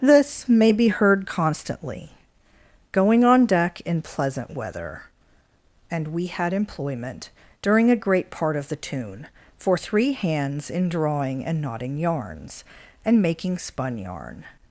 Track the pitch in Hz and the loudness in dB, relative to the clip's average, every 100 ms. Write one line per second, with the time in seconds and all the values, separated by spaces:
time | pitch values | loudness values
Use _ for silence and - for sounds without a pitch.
0 | 262 294 277 - - 226 220 214 233 - | 8 6 6 -4 2 6 6 6 2 4
1 | 202 196 190 - 160 151 - - 147 - | 4 4 0 0 0 0 -8 -8 -8 -10
2 | - - _ _ _ _ _ _ _ 196 | -14 -20 _ _ _ _ _ _ _ 2
3 | 196 233 247 254 240 180 175 - - 170 | 4 6 6 6 6 4 2 -4 -4 -4
4 | - - 139 131 120 135 104 87 82 - | -4 -4 -4 -4 -8 -8 -8 -8 -10 -12
5 | - _ _ _ _ _ _ _ _ 165 | -18 _ _ _ _ _ _ _ _ -6
6 | 156 165 175 - 175 190 208 - 143 127 | -4 -6 -6 -4 -2 -2 -4 -6 -6 -6
7 | 123 - - _ _ _ 202 220 233 240 | -10 -12 -18 _ _ _ 0 4 4 2
8 | 202 185 - - 156 147 139 151 - 135 | 2 0 0 -4 -2 -2 -6 -10 -8 -8
9 | 110 98 156 _ _ _ - 180 - 208 | -8 -14 -18 _ _ _ 0 0 0 0
10 | 262 269 175 156 139 143 - 175 180 165 | 0 0 -2 0 -2 -4 -6 -2 -2 0
11 | 151 147 135 131 - 160 147 113 127 143 | -2 -2 -4 -4 -4 -4 -4 -6 -8 -4
12 | 170 160 101 80 - - - - - _ | -2 -2 -6 -12 -16 -18 -20 -20 -20 _
13 | 220 226 180 170 185 180 - - 131 117 | 2 2 2 -2 -4 -6 -8 -6 -6 -6
14 | 92 90 60 - - _ _ | -10 -12 -12 -16 -20 _ _